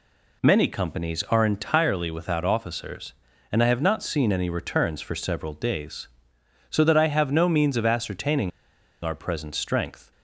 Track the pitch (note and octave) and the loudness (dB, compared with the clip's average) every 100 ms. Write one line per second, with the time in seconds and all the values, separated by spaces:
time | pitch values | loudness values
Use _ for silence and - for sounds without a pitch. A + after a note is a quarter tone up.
0 | _ _ _ _ C#3 G#3 C#3+ - F2 D#2+ | _ _ _ _ 4 4 2 0 -4 -2
1 | E2 E2 - A2+ A2 G2+ - D#3+ D#3+ F#2 | -4 -4 0 2 2 0 0 0 2 0
2 | E2+ D#2+ D#2+ E2+ F2 A2+ F2+ - D#2+ D#2+ | -2 -4 -4 -2 0 0 -2 -10 -10 -12
3 | - _ _ _ _ A2+ A#2+ B2 E3 G#3+ | -14 _ _ _ _ 0 2 2 0 0
4 | - D3+ A#2 F#2+ F2+ E2+ - D#3+ G2+ D2+ | -2 0 2 2 0 -2 -2 0 0 -4
5 | - E2+ - E2+ D#2+ D2+ A#2+ E2+ D2+ - | -8 -6 -4 -4 -6 -6 -4 -4 -8 -14
6 | - _ _ _ _ _ _ - D#3 D#3 | -16 _ _ _ _ _ _ 2 4 4
7 | D#3 D3 C#3+ D3+ F3 D#3+ D3 B2 A2 A#2+ | 4 2 2 2 4 4 2 2 2 0
8 | - G2 C#3+ D3+ F#2 - _ _ _ _ | -2 -4 -2 0 -2 -4 _ _ _ _
9 | E2 D#2 - E2 D2+ - - B2+ D2+ - | -6 -4 -4 -4 -4 -8 -2 -2 -2 -10
10 | - _ | -20 _